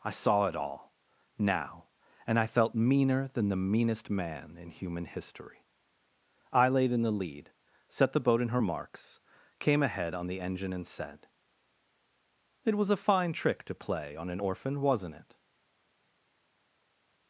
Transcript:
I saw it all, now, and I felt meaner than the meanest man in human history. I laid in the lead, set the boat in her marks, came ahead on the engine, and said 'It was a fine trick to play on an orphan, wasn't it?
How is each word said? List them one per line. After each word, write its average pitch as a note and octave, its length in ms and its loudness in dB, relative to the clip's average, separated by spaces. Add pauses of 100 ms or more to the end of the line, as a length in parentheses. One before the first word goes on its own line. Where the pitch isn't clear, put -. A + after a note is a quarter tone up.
I A2 60 -4
saw G#2 380 2
it E2 80 -4
all, C#2+ 400 -8 (420)
now, F2+ 520 -2 (360)
and A#2 140 2
I A2+ 80 0
felt A2+ 280 2
meaner C3+ 520 2
than A2+ 220 0
the G2 60 0
meanest A2 540 0
man E2 480 -4
in F2 120 -14
human E2+ 360 -6
history. - 600 -14 (840)
I B2+ 180 6
laid C3 220 4
in A#2+ 100 2
the A2+ 100 2
lead, E2 400 -4 (360)
set - 260 2
the D3+ 60 2
boat A#2+ 220 4
in A#2+ 80 0
her A#2+ 120 2
marks, E2 600 -4 (400)
came D3 240 4
ahead F#2 320 -2
on F2+ 140 -4
the F#2 120 -4
engine, F#2 340 -4
and F2+ 120 -6
said - 420 -12 (1400)
'It G#3+ 100 2
was G#3 160 0
a G3 60 4
fine F3+ 360 2
trick - 300 -2
to F2+ 120 -8
play D2+ 400 -6
on E2 140 -6
an F#2 120 -4
orphan, G#2 420 -2
wasn't G#2 340 0
it? - 220 -20 (1900)